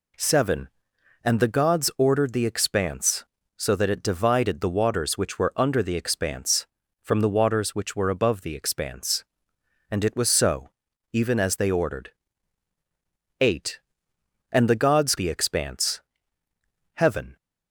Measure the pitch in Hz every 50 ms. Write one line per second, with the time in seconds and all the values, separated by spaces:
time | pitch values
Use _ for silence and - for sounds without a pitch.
0 | _ _ _ - - - 156 147 123 95 87 69 69 - _ _ _ _ _ _
1 | _ _ _ _ _ 120 117 107 120 113 - 139 147 160 170 165 143 - - -
2 | 131 135 139 139 143 127 113 127 117 113 - - - - - 107 92 82 69 65
3 | - - - - - _ _ _ _ _ _ _ - - 104 90 104 95 101 95
4 | - 107 92 82 107 117 120 127 123 104 82 73 - 92 85 101 110 117 110 92
5 | 76 - - - 98 - - - 95 87 _ - 127 143 139 127 98 90 87 85
6 | - - - _ 85 78 67 65 - - - - - _ _ _ _ _ _ _
7 | _ - 110 107 107 107 98 107 110 110 110 110 104 - - 104 98 - - 104
8 | 98 95 95 90 113 117 113 92 - 82 76 67 - - - - 78 67 62 64
9 | - - - - - _ _ _ _ _ _ _ _ _ _ _ _ _ 107 104
10 | 98 110 - 120 120 - - - 123 92 76 67 65 _ _ _ _ _ _ _
11 | _ _ - 113 117 117 123 113 95 95 - - 104 98 92 87 85 73 71 65
12 | 67 - _ _ _ _ _ _ _ _ _ _ _ _ _ _ _ _ _ _
13 | _ _ _ _ _ _ _ _ 131 117 87 73 _ - - - _ _ _ _
14 | _ _ _ _ _ _ _ _ _ _ - 127 120 110 117 110 - 139 147 151
15 | 151 139 - - 95 82 76 - - - - 85 73 67 64 - - - - -
16 | _ _ _ _ _ _ _ _ _ _ _ _ _ _ _ _ _ _ _ -
17 | 165 156 104 78 64 64 - _ _ _ _ _ _ _